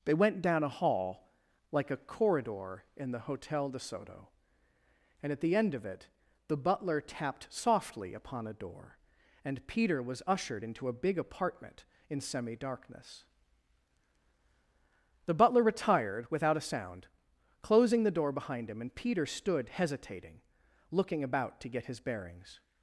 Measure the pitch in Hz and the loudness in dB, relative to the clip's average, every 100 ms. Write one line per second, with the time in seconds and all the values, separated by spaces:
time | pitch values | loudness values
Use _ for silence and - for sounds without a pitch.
0 | - 156 208 185 170 160 147 - 170 104 | 2 4 4 4 2 2 0 2 2 2
1 | 92 92 _ _ _ _ _ 147 139 131 | -2 -6 _ _ _ _ _ -2 0 -4
2 | - - 220 160 113 98 95 95 _ - | -6 2 4 4 0 -6 -8 -10 _ -8
3 | 135 120 131 135 - 151 143 127 - 95 | -6 -6 -6 -8 -4 -2 -2 -6 -8 -10
4 | - 92 98 _ _ _ _ _ _ _ | -12 -16 -20 _ _ _ _ _ _ _
5 | _ _ 147 143 165 196 214 135 98 95 | _ _ -4 0 2 4 2 0 -6 -10
6 | - _ _ _ - 151 131 190 185 151 | -14 _ _ _ -4 0 2 2 0 -2
7 | - - 143 - - - 240 214 - 117 | -2 -6 -4 -6 -12 -2 2 2 2 -8
8 | 95 101 - 127 110 104 92 95 - - | -8 -8 -8 -6 -6 -8 -10 -10 -18 -20
9 | _ _ _ _ 139 135 - 226 226 147 | _ _ _ _ -8 -8 -4 0 2 2
10 | 123 127 - 190 - 107 113 113 131 120 | -2 -4 0 0 -2 -6 -6 -4 -4 0
11 | 185 190 - - 180 - - - - _ | 0 0 -4 -2 -4 -4 -18 -18 -20 _
12 | _ 143 - 131 120 113 139 123 - 120 | _ -6 -4 -4 -4 -6 -6 -8 -12 -18
13 | - - _ _ _ _ _ _ _ _ | -18 -20 _ _ _ _ _ _ _ _
14 | _ _ _ _ _ _ _ _ _ _ | _ _ _ _ _ _ _ _ _ _
15 | _ _ - 165 226 240 220 208 - 175 | _ _ -2 6 8 8 4 2 4 4
16 | 107 104 120 156 156 156 - 131 92 90 | 2 -4 -4 0 2 2 0 -6 -6 -12
17 | - _ _ _ _ _ - 214 247 233 | -18 _ _ _ _ _ 4 6 8 6
18 | 214 170 147 139 - 123 110 107 120 - | 4 2 0 -2 -4 -6 -6 -6 -8 -6
19 | 240 196 143 - - 160 113 - 170 139 | -2 0 -2 -2 0 0 0 -2 -2 -2
20 | - 95 82 80 _ _ _ _ _ 175 | -8 -12 -12 -20 _ _ _ _ _ 0
21 | 185 160 135 139 120 - 123 120 120 120 | 0 0 0 0 0 -6 -6 -6 -4 -6
22 | - 113 87 87 92 - _ _ | -4 -4 -6 -14 -20 -20 _ _